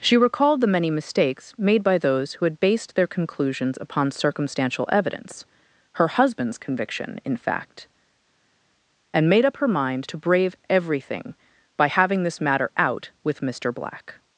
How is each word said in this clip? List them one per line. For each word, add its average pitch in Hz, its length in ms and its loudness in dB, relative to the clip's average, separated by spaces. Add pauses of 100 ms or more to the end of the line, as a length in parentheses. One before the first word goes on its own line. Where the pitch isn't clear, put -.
She 240 140 4
recalled 262 440 4
the 233 60 4
many 175 220 2
mistakes 151 680 -2
made 208 240 2
by 190 160 4
those 135 340 0
who - 120 -2
had 156 140 -2
based 208 360 0
their 185 100 4
conclusions 135 760 -2
upon 139 300 -2
circumstantial 139 840 -2
evidence - 540 -4 (460)
(her 165 160 2
husband's 226 500 0
conviction - 680 -8
in 127 140 -4
fact) - 500 -6 (1300)
and 160 140 4
made 202 160 6
up 277 140 0
her 285 100 0
mind 135 380 0
to - 160 -10
brave 180 360 0 (140)
everything 156 640 -2 (440)
by 147 100 4
having 185 380 2
this 170 180 -4
matter 139 340 0
out 135 360 -2 (120)
with 151 180 -4
Mister 127 300 -4
Black. - 440 -12 (220)